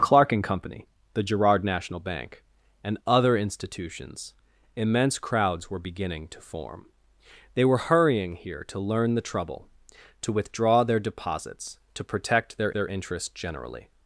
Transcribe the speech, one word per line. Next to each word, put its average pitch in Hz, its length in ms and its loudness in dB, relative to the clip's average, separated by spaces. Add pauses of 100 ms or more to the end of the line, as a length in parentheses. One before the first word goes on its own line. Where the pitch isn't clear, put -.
Clark 143 300 6
and 107 120 0
Company, - 440 -6 (260)
the 113 80 -2
Girard 101 420 4
National 90 360 -4
Bank, 82 440 -10 (400)
and 104 220 -4
other 123 320 6
institutions, - 960 -8 (420)
immense 120 440 2
crowds 95 500 0
were 95 100 -6
beginning 85 500 -6
to - 120 -20
form. 78 460 -12 (680)
They 127 120 4
were 131 240 2
hurrying 127 460 4
here 82 340 -12
to - 100 -8
learn 113 340 0
the 117 80 0
trouble, 87 460 -8 (560)
to - 80 -4
withdraw 113 520 2
their 117 160 2
deposits, - 760 -8 (160)
to - 100 -10
protect - 540 -2
their 107 160 0
their 101 140 -2
interests 92 420 -8
generally. 62 600 -10 (160)